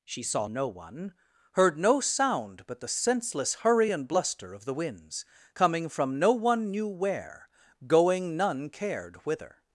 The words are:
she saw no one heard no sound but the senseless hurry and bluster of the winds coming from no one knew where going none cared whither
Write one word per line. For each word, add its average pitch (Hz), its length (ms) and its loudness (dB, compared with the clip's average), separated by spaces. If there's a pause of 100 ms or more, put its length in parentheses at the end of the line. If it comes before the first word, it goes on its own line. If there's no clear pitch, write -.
she - 180 -10
saw 110 240 -2
no 127 220 -4
one 104 460 -12 (400)
heard 185 240 6
no 233 220 4
sound 147 640 -2
but 123 140 -10
the 123 80 -8
senseless - 680 -2
hurry 226 360 4
and 151 180 -4
bluster 123 460 -2
of 101 100 -16
the 135 100 -4
winds 107 500 -8 (300)
coming 165 360 2
from 135 300 -2
no 196 120 6
one 226 400 0
knew 214 160 -4
where 185 600 -6 (400)
going 175 480 4
none 151 340 -2
cared 104 560 -8
whither 147 320 -6 (160)